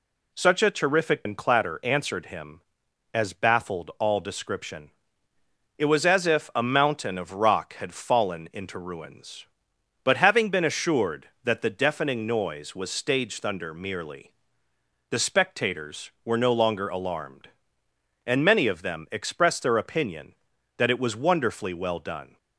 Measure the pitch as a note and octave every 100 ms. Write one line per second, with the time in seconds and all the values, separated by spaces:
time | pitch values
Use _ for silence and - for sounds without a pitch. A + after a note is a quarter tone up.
0 | _ _ _ - F3+ F#3 G#3+ - D3 D#3
1 | - D3+ - G2+ - A#2 F2+ D#2+ B2 C#3+
2 | - F#2+ - F2 D2+ D2 _ _ _ _
3 | _ A2+ G2+ F2+ A#2 A#2 - F#2 E2 -
4 | G#2+ G2+ F#2+ - - F#2+ - E2 D2 _
5 | _ _ _ _ _ _ _ - D3 D3+
6 | E3+ F#3+ E3+ D#3 - A#2+ A#2+ C#3 D3 D3
7 | G#2+ F#2 F2 F#2+ A2 F#2 - - F#2+ -
8 | - A#2+ G2+ E2+ D#2+ G#2+ F#2 F#2+ F2+ E2+
9 | C#2+ - - - - _ _ _ _ _
10 | B2+ B2 F#3 A3 G#3+ F#3 D#3+ - F3 C#3+
11 | F#2 C#2+ - _ A#2 A2+ A2+ G2 C#3 D3
12 | D3+ A#2+ A2 A#2 F#2 D2 D2 F#2+ F#2 -
13 | - C3+ A2+ - G#2+ F#2+ E2+ D#2+ F#2+ F#2
14 | D#2 C#2 - _ _ _ _ _ _ _
15 | _ B2 - G3 F#3 - G#2+ E2 D2+ -
16 | - _ - A#2 B2 A#2 A2+ G2+ G2 F#2
17 | F#2 E2 C#2 C2+ - _ _ _ _ _
18 | _ _ - B2+ E3 A3 B2 F2 F#2 D#2+
19 | D#2 G#2 - - E3+ - C3 A#2 - D#3+
20 | A#2+ D#2 - _ _ _ _ - A#2+ B2
21 | B2 G#2+ D3+ F3 A#2 - G2 E2+ F2+ E2+
22 | E2 D#2 C2+ _ _